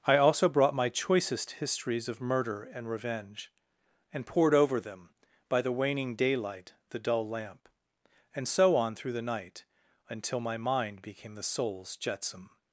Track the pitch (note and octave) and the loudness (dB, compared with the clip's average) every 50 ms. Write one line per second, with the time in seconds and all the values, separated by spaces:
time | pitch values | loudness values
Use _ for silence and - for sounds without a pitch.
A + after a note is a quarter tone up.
0 | _ - C3+ C#3+ C#3 D3+ D#3 - F#3+ E3+ C#3 D3 C3+ C#3+ C#3+ C3+ B2 B2 - - | _ 6 6 8 8 6 6 6 2 4 6 6 4 4 4 2 0 0 0 -4
1 | - - F#3 F#3 F3 - C3 A2+ - - - - D3+ C3+ - - - C3 A#2 A#2 | 0 2 2 2 2 0 -4 -4 -6 -8 -8 -6 -4 -4 -4 -4 -2 -2 -2 -2
2 | A2+ - A2+ - B2+ B2 C3 C3 B2 A#2 G#2+ G#2 G#2+ C4 G#3+ B2 A#2 A2+ A2+ G#2+ | -2 -6 -6 -4 -2 0 0 0 0 -2 -6 -8 -8 -12 -12 -10 -6 -6 -6 -4
3 | A2+ A#2+ A#2 A2 G#2 G2 G#2 - - - _ _ _ _ _ _ _ _ _ _ | -4 -4 -6 -6 -6 -10 -14 -16 -16 -18 _ _ _ _ _ _ _ _ _ _
4 | _ _ - C#3+ A#2+ - - F3 D#3+ D#3 D3 C#3+ D3 C3 C3 A#2 - G#2+ G2 F#2 | _ _ -10 -10 -10 -2 2 4 4 6 8 6 6 6 2 -2 -4 -6 -14 -14
5 | F2+ - _ _ _ _ _ _ _ _ C3 B2 B2 B2+ B2 B2+ C3+ C#3 C#3+ C#3 | -18 -20 _ _ _ _ _ _ _ _ 0 0 2 0 0 0 0 0 0 -2
6 | C3 B2+ A#2 G#2+ B2+ C3 C3+ B2+ G#2+ G2+ G2+ F#2 F#2 - _ _ _ _ - A#2 | -4 -6 -2 0 2 2 2 0 -2 -6 -8 -10 -16 -20 _ _ _ _ -10 -6
7 | G#2+ B2 A#2 A2+ A2+ G#2+ A2+ A2+ A2 G2+ F#2 _ _ - _ _ _ _ _ _ | -2 0 0 0 -2 -4 -6 -8 -8 -10 -14 _ _ -20 _ _ _ _ _ _
8 | _ _ _ _ _ _ - C#3+ C3 - - - F#3+ F#3+ E3+ B2+ A2+ A2+ A2 - | _ _ _ _ _ _ -8 -6 -4 -2 4 6 6 6 6 4 2 0 -4 -6
9 | - C3 A#2+ A#2+ A#2 A#2+ A#2 G#2+ F#2 F2+ _ - _ _ _ _ _ _ _ _ | -8 -6 -6 -4 -4 -4 -6 -6 -8 -12 _ -20 _ _ _ _ _ _ _ _
10 | _ - A#2 A2+ - - - B2 A#2 A#2 A2+ A2+ A2+ B2 C3+ C3 A#2 G#2 G2+ G2 | _ -12 -12 -8 -6 -4 -4 -2 -2 -4 -4 -2 -2 0 0 0 0 -4 -6 -10
11 | F#2+ G#2+ G2 - - G#2+ G#2+ G#2 F#2+ - - - B2+ A2 G2 F#2+ F#2 - - _ | -14 -14 -14 -14 -16 -16 -12 -8 -6 -6 -4 -2 -2 -4 -4 -8 -10 -12 -12 _
12 | - - G2+ - - - - F2+ F#2 G#2+ _ _ _ _ | -6 -6 -6 -4 -6 -10 -8 -10 -18 -20 _ _ _ _